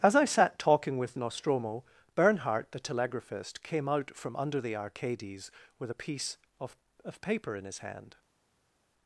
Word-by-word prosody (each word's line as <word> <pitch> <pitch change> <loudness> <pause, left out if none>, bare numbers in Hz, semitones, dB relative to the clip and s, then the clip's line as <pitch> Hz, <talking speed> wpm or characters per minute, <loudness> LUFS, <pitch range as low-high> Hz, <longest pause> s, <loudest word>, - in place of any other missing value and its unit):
As 195 +5 +9
I 290 +1 +9
sat - - +6
talking 150 -3 +4
with 125 +1 -3
Nostromo, 120 -1 -1 0.3
Bernhardt, 170 - +4
the 135 - -8
telegraphist, 120 0 -4
came 155 -3 -2
out 145 -1 0
from - - -8
under 140 0 -1
the 115 -3 -3
Arcades 105 -2 -6 0.3
with 130 -4 -7
a 120 - -8
piece 145 -5 -4 0.2
of - - -9 0.3
of - - -12
paper 215 - -2
in 100 - -9
his 95 -1 -8
hand. - - -12
130 Hz, 160 wpm, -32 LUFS, 115-150 Hz, 0.3 s, As